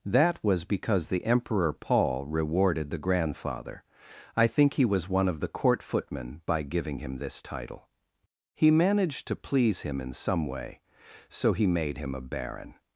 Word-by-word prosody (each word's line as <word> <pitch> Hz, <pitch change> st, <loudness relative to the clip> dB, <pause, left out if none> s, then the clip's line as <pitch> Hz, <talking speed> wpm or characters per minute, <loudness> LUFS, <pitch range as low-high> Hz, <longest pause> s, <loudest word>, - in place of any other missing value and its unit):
"That 145 Hz, -, +4 dB
was 95 Hz, -5 st, +2 dB
because 95 Hz, -3 st, 0 dB
the 90 Hz, -1 st, -2 dB
Emperor 110 Hz, -9 st, +2 dB
Paul 65 Hz, -2 st, +1 dB
rewarded 80 Hz, +1 st, +1 dB
the 85 Hz, -, -4 dB
grandfather 85 Hz, -2 st, -3 dB, 0.5 s
I 115 Hz, 0 st, +6 dB
think 140 Hz, +5 st, +4 dB
he 135 Hz, -, +4 dB
was 95 Hz, -5 st, 0 dB
one 95 Hz, 0 st, +2 dB
of 85 Hz, -4 st, -2 dB
the -, -, -2 dB
Court -, -, +1 dB
footmen 65 Hz, +3 st, -5 dB
by 80 Hz, -2 st, 0 dB
giving 75 Hz, -2 st, -3 dB
him 65 Hz, 0 st, -7 dB
this -, -, -7 dB
title. -, -, -10 dB, 0.7 s
He 155 Hz, 0 st, +6 dB
managed 180 Hz, 0 st, +3 dB
to -, -, -1 dB
please 120 Hz, -8 st, +1 dB
him 70 Hz, -2 st, -4 dB
in 65 Hz, 0 st, -7 dB
some 80 Hz, +3 st, -1 dB
way, 65 Hz, 0 st, -8 dB, 0.5 s
so -, -, +1 dB
he 105 Hz, -2 st, +2 dB
made 80 Hz, -5 st, 0 dB
him 70 Hz, -2 st, -5 dB
a 65 Hz, -, -7 dB
baron. 60 Hz, -1 st, -8 dB
85 Hz, 170 wpm, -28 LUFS, 75-110 Hz, 0.7 s, I